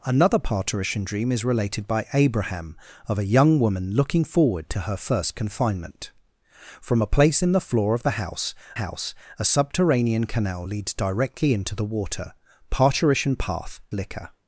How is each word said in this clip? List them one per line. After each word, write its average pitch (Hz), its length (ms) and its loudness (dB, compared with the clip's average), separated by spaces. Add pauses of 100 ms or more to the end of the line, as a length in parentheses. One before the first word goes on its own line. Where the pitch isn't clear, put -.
Another 151 360 2
parturition 101 640 -2
dream 107 280 -2
is 117 140 -2
related 107 420 -2
by 110 240 -2
Abraham 104 640 0 (320)
of 104 120 0
a 104 60 0
young 143 340 6
woman 98 340 0
looking 139 300 2
forward 101 460 0
to 101 120 -4
her 101 160 -4
first - 380 -2
confinement. 104 760 -4 (680)
From 117 220 2
a 104 40 0
place 151 360 4
in 175 80 2
the 185 100 2
floor 107 320 0
of 120 80 -2
the 127 160 -2
house - 380 -6 (220)
house 90 360 -8 (220)
a - 80 -2
subterranean 123 800 2
canal 92 420 -2
leads 101 300 -8
directly 117 580 0
into 101 220 -2
the 104 100 -2
water 104 480 -6 (380)
(parturition 139 640 2
path, - 460 -6 (120)
liquor). - 380 -8 (160)